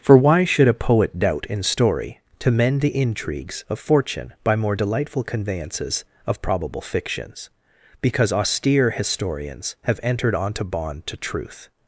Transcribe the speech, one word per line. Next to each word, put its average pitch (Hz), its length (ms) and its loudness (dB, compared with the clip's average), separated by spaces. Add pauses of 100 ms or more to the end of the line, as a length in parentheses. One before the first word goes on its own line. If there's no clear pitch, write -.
For 139 160 10
why 156 280 6
should 143 220 4
a 117 60 4
poet 107 460 2
doubt 85 280 0
in 104 140 -4
story 87 600 0 (180)
to - 100 0
mend 123 320 2
the 143 180 0
intrigues 90 680 -4
of - 100 -4
fortune 135 540 0 (100)
by 110 120 2
more 107 200 0
delightful 110 520 -2
conveyances 92 800 -6 (200)
of - 160 -2
probable 85 400 -4
fictions, - 720 -8 (500)
because 117 320 0
austere 123 580 2
historians 73 920 -6
have 117 180 -2
entered 117 360 -2
onto 101 260 -4
bond 80 440 -6
to - 100 -10
truth? - 520 -8 (180)